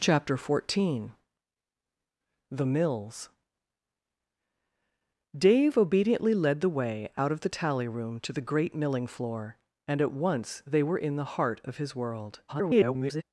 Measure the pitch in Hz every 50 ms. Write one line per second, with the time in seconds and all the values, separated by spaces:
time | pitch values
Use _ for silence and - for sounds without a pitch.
0 | - - 160 143 - - 135 123 - - 147 - - - - 202 196 180 143 117
1 | 104 110 - _ _ _ _ _ _ _ _ _ _ _ _ _ _ _ _ _
2 | _ _ _ _ _ _ _ _ _ _ 139 127 139 131 131 151 175 165 127 110
3 | 101 110 - - - - _ _ _ _ _ _ _ _ _ _ _ _ _ _
4 | _ _ _ _ _ _ _ _ _ _ _ _ _ _ _ _ _ _ _ _
5 | _ _ _ _ _ _ - 143 185 190 226 262 285 302 - 240 208 156 190 190
6 | 202 226 240 - - 226 220 196 160 143 147 147 165 185 160 139 123 117 110 107
7 | 107 - _ - 139 143 156 156 - 185 - - 165 156 139 127 120 117 110 117
8 | 113 113 117 117 - - 127 151 123 117 143 151 160 - - 156 151 143 135 127
9 | 123 120 - - 127 117 113 110 107 110 113 _ _ _ _ _ _ - 143 143
10 | 151 135 139 135 160 190 165 123 104 - - - _ 139 143 156 143 151 185 -
11 | - 151 143 147 143 - - - 151 120 110 - - 131 123 - 147 135 - 127
12 | 120 117 117 110 107 104 - - _ - 139 147 202 170 247 226 190 120 131 131
13 | 131 139 143 156 - _